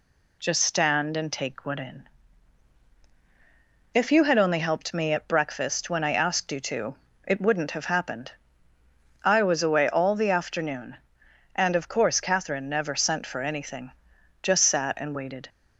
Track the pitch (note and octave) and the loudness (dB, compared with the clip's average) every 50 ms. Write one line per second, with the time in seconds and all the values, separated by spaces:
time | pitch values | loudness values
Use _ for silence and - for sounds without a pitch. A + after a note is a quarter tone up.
0 | _ _ _ _ _ _ _ _ - F3+ E3+ - - - - F#3 E3 D3+ D3 D3 | _ _ _ _ _ _ _ _ -4 -2 0 0 0 0 2 2 2 4 2 2
1 | D3 D3+ D#3 D#3+ D#3 D#3 - - C#3 C3 C3 - - C#3 C#3 C#3 C3 B2+ - C#3+ | 0 -2 -2 -4 -4 -4 -4 -6 -6 -6 -6 -8 -8 -8 -6 -6 -8 -12 -14 -18
2 | - - _ - _ _ _ _ _ _ _ _ _ _ _ _ _ _ _ _ | -20 -20 _ -20 _ _ _ _ _ _ _ _ _ _ _ _ _ _ _ _
3 | _ _ _ _ _ _ _ _ _ _ _ _ _ _ _ _ _ _ _ A#3+ | _ _ _ _ _ _ _ _ _ _ _ _ _ _ _ _ _ _ _ 0
4 | A#3 - C#4+ D#4+ D4+ C#4+ C4 A3 G3 F3+ F3 D#3+ D#3+ E3 D#3+ - - - - E3+ | 2 6 6 6 6 6 6 4 6 4 2 0 0 0 -2 -2 -4 -6 -4 -2
5 | D#3+ D#3 D3+ D3+ - - E3 D#3 D3+ - - - C3+ - - - - - F3 E3 | 0 0 0 -2 0 0 2 2 2 0 -4 -6 -4 -4 -4 -6 -4 -4 -2 -2
6 | D#3 D3+ C#3+ G2 D#3+ F3+ E3+ - - - D3 C#3 - - D3 A#2+ G#2+ A2+ - _ | 0 0 0 0 0 0 -2 -4 -4 -4 -8 -8 -6 -6 -6 -6 -6 -8 -10 _
7 | _ _ _ _ _ - F#3+ G3+ F#3 G#3+ A3+ F3+ D#3 D3 - D#3+ C#3+ - F3+ F3+ | _ _ _ _ _ -2 -2 0 2 0 2 2 -2 -4 -6 -8 -4 -2 -2 -2
8 | F3 - A2+ A2+ C3 - - _ _ _ _ _ _ _ _ _ _ _ _ _ | -2 -4 -10 -10 -12 -16 -18 _ _ _ _ _ _ _ _ _ _ _ _ _
9 | _ _ _ _ - F#3+ G#3 A3+ G#3+ F#3 F3 D#3 E3+ D#3+ D#3 D3+ C#3+ B2+ - E3 | _ _ _ _ 2 2 4 4 4 4 2 2 2 2 4 4 4 4 4 2
10 | F3 G3 G#3+ G#3 A3 G#3 F#3 F3 E3 - - F3+ D#3+ D3+ C#3 B2 A2+ A#2+ C3 - | 2 2 2 2 2 2 2 0 0 -2 -6 -6 -4 -4 -6 -8 -10 -14 -16 -20
11 | _ _ _ _ _ _ _ _ _ _ _ - F#3+ F3+ F3+ F3 E3 _ - A3+ | _ _ _ _ _ _ _ _ _ _ _ 0 0 2 2 0 -2 _ 2 2
12 | A3+ F3 - - - - F#3 F#3+ - - D3 C#3 C3+ C#3 D3 D3+ D3+ D3 C#3 - | 2 4 2 0 0 0 0 0 0 -4 -6 -6 -4 -4 -4 -2 -2 -2 -2 -2
13 | - - D#3+ - - - - C3 C3 D3 D3+ D3 C#3 - C#3 B2+ B2 B2+ - _ | 0 0 -2 -2 -4 -8 -8 -6 -4 -4 -6 -6 -8 -10 -12 -12 -14 -16 -18 _
14 | _ _ _ _ _ _ _ _ - F#3+ F#3+ F3+ - - - D3 C3+ C#3 - - | _ _ _ _ _ _ _ _ 0 0 2 4 4 2 2 0 0 -2 -4 -4
15 | C#3+ D3 C#3+ C#3 C3+ C3+ C3+ B2+ B2+ - _ _ _ _ _ | -6 -6 -6 -6 -8 -8 -10 -12 -14 -16 _ _ _ _ _